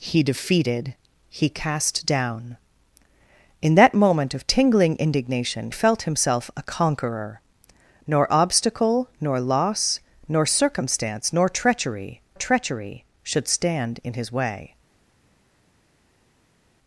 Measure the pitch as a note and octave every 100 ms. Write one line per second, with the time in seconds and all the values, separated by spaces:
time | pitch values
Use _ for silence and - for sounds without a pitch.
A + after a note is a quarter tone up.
0 | - E3 C#3 B2+ - F3+ B2 A#2+ C3 -
1 | _ _ _ - D3 - D#3 D3+ - -
2 | - C#3+ B2 A2+ A#2+ A#2+ _ _ _ _
3 | _ _ _ _ _ _ D#3 D#3+ A#3 G3+
4 | G3+ C#3 C3+ C3+ - - C4+ A3 E3+ -
5 | D#3 D3 B2 B2+ A#2+ A2+ A2+ - A3 A3+
6 | - D3 - B2 - - - - E3+ D3
7 | B2 A2+ G#2+ A2 _ _ _ _ _ _
8 | - D3 - D3+ F3+ - A3+ - A3+ A#3+
9 | B3+ _ D3+ B2+ B2+ C3 F3+ G#3+ - -
10 | _ _ - D#3 D#3 - C#4+ - C3 -
11 | A2 G#2+ - E3 F#3 - B3 A#3 C3+ G#2
12 | G2 - _ - - B3+ - A#2 G2+ B2
13 | _ _ - D3+ - - F3 D#3+ A#2 A#2
14 | - A2+ A2 A#2+ B2 G2+ F#2+ _ _ _
15 | _ _ _ _ _ _ _ _ _ _
16 | _ _ _ _ _ _ _ _